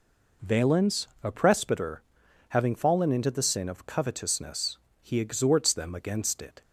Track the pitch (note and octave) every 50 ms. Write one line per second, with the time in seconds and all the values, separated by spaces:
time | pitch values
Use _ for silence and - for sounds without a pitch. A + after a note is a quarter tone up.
0 | _ _ _ _ _ _ _ _ G#2+ F#2 A2 A2+ B2 C3+ D#3 F3+ G3 G3+ - -
1 | - - _ _ - G#2+ - - - F3+ G#3 - - - B2 - F#2 D#2+ D#2 -
2 | _ _ _ _ _ _ _ _ _ _ - A#2+ A#2+ B2 A2+ - - D3+ E3+ F#3
3 | F3+ D#3 B2+ B2 A#2+ C#3 B2 C#3 B2 - - G2+ F#2 F#2 F2+ - - - - D#3+
4 | D3 B2+ G#2+ - - - - - - C#2+ - - - - - _ _ _ _ _
5 | _ - B2 A#2 A2 A2 G#2+ - B2+ C3 D#3 D#3 - - - - D#2+ E2 F2+ F2
6 | - G2 G2+ G#2+ G2+ - - - - C2+ _ - _ _